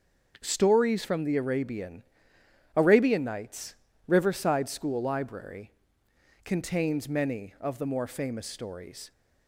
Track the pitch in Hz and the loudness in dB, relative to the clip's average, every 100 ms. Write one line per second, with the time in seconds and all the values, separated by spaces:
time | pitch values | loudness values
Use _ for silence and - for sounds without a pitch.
0 | _ _ _ - - - 196 220 233 214 | _ _ _ -14 -8 2 6 6 4 0
1 | - 170 147 147 131 131 127 110 92 87 | -2 -2 0 0 0 -2 -2 -6 -8 -12
2 | _ _ _ _ _ _ _ 160 160 220 | _ _ _ _ _ _ _ 2 8 8
3 | 254 202 123 107 113 - - - _ _ | 6 0 -2 -6 -10 -14 -14 -16 _ _
4 | - 180 190 175 180 143 135 - 151 123 | 4 4 4 0 0 0 -2 -6 -4 -2
5 | 127 139 131 104 101 95 107 _ _ _ | -2 -4 -6 -10 -12 -14 -16 _ _ _
6 | _ _ _ _ - 180 - 175 160 151 | _ _ _ _ -4 -4 -2 0 0 0
7 | 135 147 143 117 98 _ 139 120 139 131 | -2 -2 0 -4 -8 _ -8 -4 -4 -2
8 | 120 - 135 113 - - 107 90 90 - | -4 -4 -6 -6 -10 -10 -10 -10 -14 -16
9 | - _ _ _ | -18 _ _ _